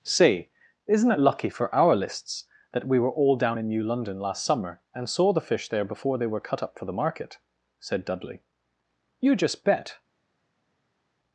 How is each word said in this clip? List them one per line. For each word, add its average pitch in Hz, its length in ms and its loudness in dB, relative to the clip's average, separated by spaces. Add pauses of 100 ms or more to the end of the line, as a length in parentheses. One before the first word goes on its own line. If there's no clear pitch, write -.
"Say, 107 460 4 (360)
isn't 214 260 4
it - 80 2
lucky 135 300 2
for - 260 -4
our 143 220 6
lists - 480 -6 (260)
that 127 160 -4
we 131 140 2
were 123 100 2
all 139 240 4
down 117 240 0
in 110 140 -4
New 110 120 0
London 107 380 -4
last 98 240 -6
summer 98 380 -2 (120)
and 123 140 -8
saw 190 240 2
the 170 80 0
fish - 300 -4
there 104 160 0
before 127 320 -4
they 117 100 -2
were 107 140 -4
cut - 200 -4
up - 160 -8
for - 60 -10
the 95 80 -6
market," 131 460 -6 (420)
said 95 240 -6
Dudley. - 380 -8 (800)
"You 269 140 4
just - 280 -2
bet! - 340 0 (1400)